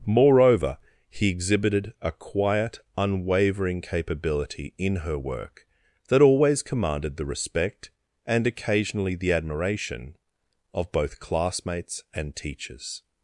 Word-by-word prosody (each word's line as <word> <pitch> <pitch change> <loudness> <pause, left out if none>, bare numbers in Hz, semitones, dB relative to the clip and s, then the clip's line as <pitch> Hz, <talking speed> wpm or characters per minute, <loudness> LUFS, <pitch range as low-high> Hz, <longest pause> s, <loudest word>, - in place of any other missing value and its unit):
Moreover, 125 +2 +6 0.3
he 105 - +1
exhibited 100 +3 0
a - - -2
quiet, 100 +3 -1 0.2
unwavering 95 -1 +1
capability 75 -4 -4
in 95 +1 -1
her 80 -4 -4
work 65 -2 -9 0.4
that 130 +3 +6
always 145 +1 +7
commanded 75 - -3
the 75 - -5
respect, 70 - -3 0.4
and 115 +1 +1
occasionally 105 -4 0
the 90 +1 0
admiration, 80 -2 -3 0.6
of - - -5
both - - -2
classmates 85 +1 -3
and 75 -2 -7
teachers. 75 -3 -9
95 Hz, 110 wpm, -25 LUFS, 80-105 Hz, 0.6 s, always